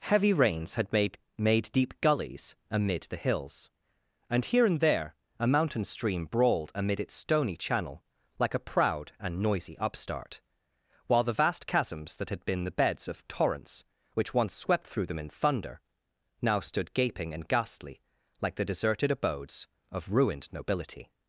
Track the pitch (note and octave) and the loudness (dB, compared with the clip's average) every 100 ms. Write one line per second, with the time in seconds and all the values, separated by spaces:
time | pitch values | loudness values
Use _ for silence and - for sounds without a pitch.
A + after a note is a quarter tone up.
0 | - G#3 G3+ F3 A#2+ D#2+ D#2+ - G2+ G#2+ | 2 4 4 6 4 2 -4 -2 2 2
1 | G#2 - _ - G#2+ A2+ - C3 B2+ - | 2 -2 _ 0 4 4 2 0 0 2
2 | D#3 C#3 C#2 C2 - - _ G#2+ G2+ F2 | 2 2 -2 -6 -6 -8 _ 0 0 0
3 | - F2 C3+ F#2 C#2 - - _ _ _ | -4 -4 0 0 -2 -8 -8 _ _ _
4 | _ _ _ A#2+ B2 A#3+ A3+ D#3+ D#3+ G#2 | _ _ _ -2 2 4 4 4 4 2
5 | D#2 _ _ _ A#2 D3 D#3+ A2+ G2+ - | -2 _ _ _ 2 4 2 -2 -2 0
6 | A2+ F2+ D#2+ A2+ B2 F#2 D#2 G2 G2+ G2+ | 0 0 -2 2 4 2 -2 -2 -2 -2
7 | G2 - - D#3 B2 E2 - A#2 D#2+ D2 | -4 -6 0 0 0 -4 -2 -2 -2 -10
8 | _ _ _ - A#2+ - - - C3+ D#2 | _ _ _ -2 -2 -2 -2 0 2 0
9 | D2+ _ G2+ F2 G#2+ G2 - - G#2+ - | -8 _ -4 0 0 0 -2 -4 -4 -4
10 | - D2 - - _ _ _ _ _ _ | -6 -8 -8 -18 _ _ _ _ _ _
11 | - A#2+ A#2 A2+ D#3 E3+ - E3+ - D#2 | 2 4 4 2 0 0 0 0 0 -6
12 | D#2 - G2 F#2+ - F#2 F2+ - B2+ F2 | -8 -8 -6 -4 -2 -2 -2 2 0 0
13 | - - - - D3 D2 - - - _ | -8 -10 -14 0 0 0 -6 -10 -10 _
14 | _ - G#2+ B2+ G#2+ - - F3 - - | _ -4 0 0 0 -2 0 -2 0 -4
15 | F2 D#2+ D2+ - D3+ C3 C#2+ A#1+ _ _ | -2 -4 -6 0 0 0 -4 -12 _ _
16 | _ _ _ _ A#2 G#2 - - F2 - | _ _ _ _ 0 0 0 -4 -2 0
17 | B2+ - E2 D#2 - B2 A2+ - D2 C2+ | 0 -2 -6 -6 -2 -2 -2 -10 -14 -16
18 | _ _ _ _ G2 - G2 F#2 A2 G#2+ | _ _ _ _ -6 -2 -4 0 0 0
19 | C#3+ C#3 F2 C#2+ C#2+ - - _ _ F#2 | -2 0 -2 -4 -6 -10 -10 _ _ -10
20 | F#2+ A2 B2 C#2+ - D#2+ C#2+ F#2 D#2+ - | -2 2 2 0 -8 -8 -4 -4 -4 -12
21 | - _ | -16 _